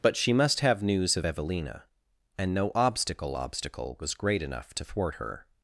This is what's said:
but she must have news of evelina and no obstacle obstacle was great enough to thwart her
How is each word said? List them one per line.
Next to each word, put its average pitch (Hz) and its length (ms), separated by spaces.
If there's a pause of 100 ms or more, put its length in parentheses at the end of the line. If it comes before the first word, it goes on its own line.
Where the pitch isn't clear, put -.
but - 160
she - 160
must 143 280
have 120 200
news 98 340
of 82 120
evelina 80 600 (520)
and 92 180
no 98 200
obstacle 117 600
obstacle 64 680
was 73 140
great 101 300
enough 65 320
to - 100
thwart 90 320
her - 320 (160)